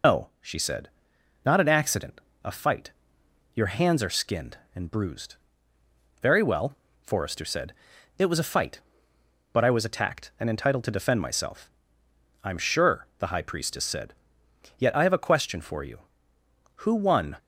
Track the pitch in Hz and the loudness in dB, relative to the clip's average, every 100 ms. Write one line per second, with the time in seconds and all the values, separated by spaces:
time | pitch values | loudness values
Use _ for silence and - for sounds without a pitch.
0 | 151 76 - _ - 85 - 60 - _ | 6 4 -2 _ -10 -6 -4 -4 -8 _
1 | _ _ _ _ 135 180 151 151 143 - | _ _ _ _ 2 4 6 4 2 -4
2 | 127 - _ _ - - - 117 - _ | -6 -18 _ _ -10 -2 -2 -2 -8 _
3 | _ _ _ _ _ - 101 - 175 165 | _ _ _ _ _ -2 -2 2 2 2
4 | 95 - - 90 64 - _ - 87 110 | 0 -4 -4 -6 -6 -16 _ -10 -6 -2
5 | 95 69 - - _ _ _ _ _ _ | -4 -6 -14 -18 _ _ _ _ _ _
6 | _ _ 120 185 180 80 123 - _ _ | _ _ 2 2 2 0 -2 -8 _ _
7 | - 101 76 - - 76 - - _ - | -4 -2 -2 -6 -8 -8 -8 -14 _ -20
8 | _ - 185 165 156 190 - - _ _ | _ -2 0 0 0 -2 -2 -8 _ _
9 | _ _ _ _ _ 117 120 117 107 - | _ _ _ _ _ 2 4 2 -2 -4
10 | 104 - - _ 117 107 139 135 120 98 | -4 -4 -18 _ -4 0 0 0 -2 -2
11 | - 120 65 - - - - _ _ _ | 0 0 0 -4 -6 -10 -20 _ _ _
12 | _ _ _ _ 98 90 - 156 170 - | _ _ _ _ -6 -4 0 4 4 2
13 | - _ 90 87 - 78 - - - 76 | -8 _ -4 -4 -4 -6 -6 -6 -6 -6
14 | - - _ _ _ _ - _ 127 147 | -8 -18 _ _ _ _ -20 _ 0 4
15 | 180 185 - 156 - 87 - 76 69 57 | 2 2 2 2 2 -8 -6 -8 -8 -12
16 | _ _ _ _ _ _ _ - 214 226 | _ _ _ _ _ _ _ -6 -2 2
17 | 196 143 76 80 | 4 4 2 -8